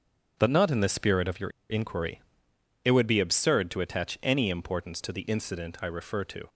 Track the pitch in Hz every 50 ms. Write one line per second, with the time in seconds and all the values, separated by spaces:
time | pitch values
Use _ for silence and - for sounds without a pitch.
0 | _ _ _ _ _ _ _ _ 107 117 139 165 202 175 143 110 98 95 - -
1 | - 104 98 92 90 92 90 - 98 - - _ _ _ 110 107 110 - - 90
2 | 82 - - - _ _ _ _ _ _ _ _ _ _ _ _ _ 123 127 127
3 | 117 107 113 104 95 85 - - - 160 147 113 92 87 - 98 87 - - 92
4 | 85 - - - - - 135 143 120 98 87 87 82 - 92 87 - 90 82 -
5 | - - 90 101 92 - 107 107 - - 95 85 85 85 82 - - 87 82 85
6 | - - - 104 95 - - - - - _